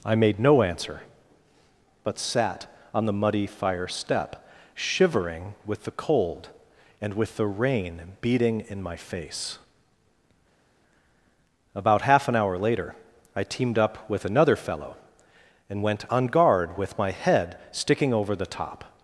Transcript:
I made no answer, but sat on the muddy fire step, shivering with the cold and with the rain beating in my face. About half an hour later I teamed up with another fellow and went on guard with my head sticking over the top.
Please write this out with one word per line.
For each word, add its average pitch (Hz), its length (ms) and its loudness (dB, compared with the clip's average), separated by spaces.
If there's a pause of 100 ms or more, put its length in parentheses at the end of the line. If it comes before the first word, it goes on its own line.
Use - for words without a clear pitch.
I 110 120 2
made 107 240 4
no 131 240 6
answer, - 400 -4 (1000)
but 104 140 -4
sat - 500 -2 (260)
on 110 120 0
the 107 80 0
muddy 104 320 0
fire 92 420 -4
step, - 600 -6 (260)
shivering 92 800 0 (120)
with 104 180 -6
the - 80 -8
cold 98 580 -2 (500)
and 104 140 -6
with 107 240 -4
the 113 80 0
rain 101 560 -4 (180)
beating 117 480 0
in 98 140 -10
my 87 140 -8
face. - 640 -10 (2250)
About 101 280 4
half 139 260 6
an 123 80 0
hour 98 220 2
later 98 380 -2 (400)
I 101 80 -2
teamed 120 340 -2
up - 320 0
with 101 160 -4
another 113 300 4
fellow 73 400 -8 (760)
and 101 120 -6
went 104 280 -2
on 127 180 2
guard 101 500 4
with 98 220 -6
my 98 120 0
head 92 460 0 (140)
sticking 143 420 0
over 104 220 0
the 92 120 -4
top. - 380 -12 (180)